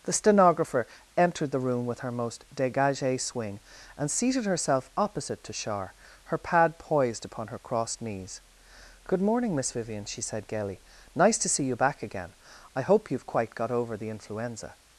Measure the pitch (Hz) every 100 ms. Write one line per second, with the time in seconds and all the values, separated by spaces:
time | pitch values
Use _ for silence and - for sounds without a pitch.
0 | - 175 214 208 180 160 160 131 110 -
1 | - - 175 - 143 135 127 123 123 117
2 | 131 120 117 - - - 131 123 139 135
3 | 135 127 - 120 107 101 - - - -
4 | 147 - 240 262 208 170 - 135 - -
5 | 202 - - 110 - - - 101 92 -
6 | - - - 160 - 175 165 - - 151
7 | 127 107 - - 110 113 - 120 113 -
8 | 113 98 92 - - - - - - -
9 | - 185 202 240 240 147 127 123 113 107
10 | 101 - - 110 - 110 101 90 - -
11 | - - 190 220 - - 135 120 131 -
12 | 107 101 90 - - - - 131 131 208
13 | - 127 - 139 113 - 113 120 117 107
14 | 110 110 - 107 120 113 - - _